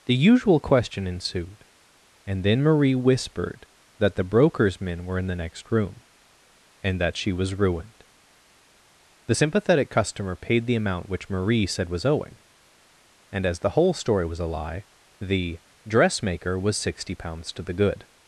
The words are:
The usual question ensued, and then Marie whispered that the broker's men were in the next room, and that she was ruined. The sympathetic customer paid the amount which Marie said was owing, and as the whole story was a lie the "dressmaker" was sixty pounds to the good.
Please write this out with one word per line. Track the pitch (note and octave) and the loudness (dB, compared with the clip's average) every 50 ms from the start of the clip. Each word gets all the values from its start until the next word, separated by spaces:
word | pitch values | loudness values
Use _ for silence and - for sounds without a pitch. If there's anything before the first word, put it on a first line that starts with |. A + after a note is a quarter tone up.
| _ | _
The | - B2+ | 0 2
usual | B2+ D3 G#3 B3 B3 - A3+ E3+ C#3+ | 4 6 6 6 6 6 4 4 4
question | - - C#3+ B2 A2 - - G2 G2 | 4 4 4 4 4 0 -6 -6 -6
ensued, | F2+ F2+ F2+ - - - F#2 E2+ F2 G#2 _ - _ _ _ _ _ _ _ _ _ _ _ _ | -6 -6 -6 -8 -6 -6 -6 -6 -6 -14 _ -20 _ _ _ _ _ _ _ _ _ _ _ _
and | G2+ G2 F#2+ F#2 | -6 -4 0 2
then | G2+ A2 B2+ C#3+ | 2 2 4 4
Marie | D#3 D#3+ D3 C#3+ C3+ C3 | 4 4 4 4 2 2
whispered | B2+ B2 B2+ B2+ B2 - - _ - - - - - - _ _ _ _ _ _ - | 4 4 4 2 2 -2 -8 _ -6 -6 -6 -8 -12 -18 _ _ _ _ _ _ 0
that | G#2+ G2 - | 0 0 2
the | - F#2 | 0 -4
broker's | F2+ G2+ A2+ C#3 E3 - - A#2+ G2 F#2 - | 2 4 4 4 4 4 2 0 0 0 -2
men | G2 F2+ F2 E2+ F2 | -6 -8 -6 -8 -6
were | F#2 F#2 F#2 | -4 -4 -2
in | F#2 | -2
the | F#2+ F2+ | -2 -4
next | F2 E2 E2 - - - - | -6 -6 -8 -10 -14 -6 -2
room, | A#2 A2+ G#2 F2 - - _ _ _ _ _ _ _ _ _ _ _ _ _ _ _ _ | 0 0 0 -2 -8 -16 _ _ _ _ _ _ _ _ _ _ _ _ _ _ _ _
and | - G2 F#2 F2 | -4 -4 -2 0
that | F2 E2 - | 0 -2 -2
she | - - G#2+ | -2 -4 -2
was | F#2 F2 F#2+ F#2 G2 | 0 0 -2 -2 0
ruined. | F#2+ G#2 F#2 F2 E2 - - - _ - _ _ _ _ _ _ _ _ _ _ _ _ _ _ _ _ _ _ _ _ _ _ _ _ | 0 2 0 0 -2 -6 -12 -20 _ -20 _ _ _ _ _ _ _ _ _ _ _ _ _ _ _ _ _ _ _ _ _ _ _ _
The | - | -2
sympathetic | A#2 - D3+ D#3 D#3 G#3 - - F3+ D3+ A#2+ - | 0 2 2 2 0 0 2 4 2 2 2 2
customer | - A#2+ G#2 - - - G2+ F#2 F2+ | 0 0 0 0 -6 -8 -6 -6 -6
paid | - - - A#2 A#2+ A#2 | -8 -2 0 0 0 2
the | A#2+ A#2+ | 0 -2
amount | A2+ A2 G2+ F#2 F2 E2+ F#2+ | -2 0 -2 -4 -4 -4 -6
which | F#2+ F2 - - | -8 -8 -6 -6
Marie | G2 F#2 F#2 G#2 A#2+ A2+ G2+ | -4 -2 0 0 2 2 0
said | - - - F#2 E2+ | -2 -2 -4 -4 -4
was | F2 E2+ - | -4 -2 0
owing, | C3 D3+ A#2 - - - _ _ _ _ _ _ _ _ _ _ _ _ _ _ _ _ _ _ _ | 0 0 -2 -4 -8 -16 _ _ _ _ _ _ _ _ _ _ _ _ _ _ _ _ _ _ _
and | - G2 F#2 | -6 -2 -2
as | F2+ E2+ - | -2 -2 0
the | - G2+ | -2 0
whole | - D3+ E3+ F#3+ | 2 2 2 2
story | E3 - - - G#2+ F#2+ E2+ | 0 -2 -2 0 0 0 0
was | E2 E2 D#2+ | -2 -4 -6
a | F2 | -6
lie | E2 E2 D#2 D#2+ D#2+ E2 G2 - _ _ _ _ _ _ _ | -6 -6 -6 -8 -8 -10 -12 -12 _ _ _ _ _ _ _
the | G2+ F#2 G2 F#2 F2+ E2+ E2 - _ _ _ _ _ | -4 -2 0 0 0 -4 -8 -10 _ _ _ _ _
"dressmaker" | A2 G#2+ A#2 D#3+ F#3+ - - - G2 F2 E2 - F2+ F#2 | 0 2 4 4 4 2 -2 -2 -4 -4 -2 -4 -4 -4
was | F#2 F#2 G#2 G#2 | 0 0 -2 -2
sixty | - - F#2+ E2+ - - - F#2 | -2 -4 -4 -6 -6 -10 -10 -10
pounds | - - E2+ E2 E2 E2+ - | -8 -8 -10 -10 -10 -12 -12
to | - - | -12 -10
the | E2+ - | -8 -8
good. | F2+ F2+ G2+ F#2+ - - - _ _ _ _ | 0 2 2 2 0 -4 -10 _ _ _ _